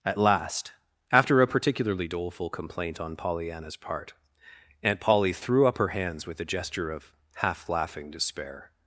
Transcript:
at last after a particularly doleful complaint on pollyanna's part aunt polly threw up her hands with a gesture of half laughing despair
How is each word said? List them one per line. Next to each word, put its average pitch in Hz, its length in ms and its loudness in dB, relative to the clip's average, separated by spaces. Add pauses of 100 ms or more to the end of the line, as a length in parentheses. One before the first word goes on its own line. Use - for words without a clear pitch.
at 95 140 -2
last 101 540 2 (400)
after 131 300 6
a 127 60 6
particularly 104 600 0
doleful 87 440 -4
complaint 82 500 -8
on 80 160 -6
pollyanna's 82 600 -6
part - 380 -10 (720)
aunt 104 160 0
polly 101 320 4
threw 131 340 2
up 123 120 2
her 101 100 2
hands 90 360 -4
with 85 160 -12
a 87 40 -4
gesture 85 480 -6
of - 220 -12 (220)
half - 320 -2
laughing 78 440 -4
despair 73 580 -10 (160)